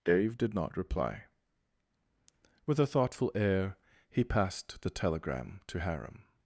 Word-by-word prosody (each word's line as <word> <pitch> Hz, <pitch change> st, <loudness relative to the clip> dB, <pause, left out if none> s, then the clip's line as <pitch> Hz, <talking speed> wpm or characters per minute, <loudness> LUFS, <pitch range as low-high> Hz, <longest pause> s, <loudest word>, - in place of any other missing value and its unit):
Dave 105 Hz, +7 st, +5 dB
did 115 Hz, -3 st, +1 dB
not 95 Hz, -6 st, -2 dB
reply. -, -, -2 dB, 1.4 s
With 150 Hz, 0 st, +2 dB
a 145 Hz, -, +7 dB
thoughtful 130 Hz, -3 st, +2 dB
air 95 Hz, -2 st, +2 dB, 0.3 s
he 125 Hz, -, +3 dB
passed 100 Hz, -6 st, -1 dB
the -, -, -1 dB
telegram 80 Hz, 0 st, -3 dB
to 90 Hz, -, -4 dB
Hiram. 85 Hz, -4 st, -5 dB
100 Hz, 130 wpm, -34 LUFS, 85-120 Hz, 1.4 s, a